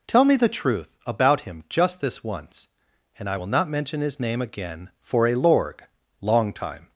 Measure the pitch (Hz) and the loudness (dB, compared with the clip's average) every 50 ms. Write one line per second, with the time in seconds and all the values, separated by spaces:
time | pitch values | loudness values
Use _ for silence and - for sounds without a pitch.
0 | _ - - 240 277 277 277 240 247 220 - - - 135 113 90 80 _ _ _ | _ 4 4 4 6 6 4 4 2 0 0 0 0 0 0 0 -4 _ _ _
1 | _ 127 113 - 131 135 147 - - 101 85 80 - _ - 160 175 180 - - | _ -8 -2 2 4 4 4 2 -2 -12 -12 -12 -14 _ 0 0 2 0 0 -4
2 | - 127 - - - 110 101 78 73 - - - - _ _ _ _ _ _ _ | -6 -6 -6 -6 -8 -8 -8 -8 -10 -14 -18 -20 -20 _ _ _ _ _ _ _
3 | _ _ _ - 107 98 98 98 90 98 117 147 180 151 151 147 143 - - 147 | _ _ _ -10 -6 -4 -4 -4 -4 -2 0 0 0 0 -4 -6 -4 -4 -6 -4
4 | 147 139 135 - 123 113 117 120 127 117 - 104 92 87 82 80 90 - _ _ | -4 -4 -4 -4 -4 -4 -2 -4 -6 -6 -6 -8 -8 -8 -10 -12 -14 -18 _ _
5 | _ - - 120 113 117 123 123 151 170 160 113 78 73 - - - _ _ _ | _ 0 2 2 4 4 2 2 4 4 4 4 2 -2 -8 -14 -20 _ _ _
6 | _ _ _ _ 101 104 113 117 110 104 98 - - 80 73 73 82 _ _ | _ _ _ _ -2 2 2 2 2 0 -4 -6 -8 -8 -8 -12 -18 _ _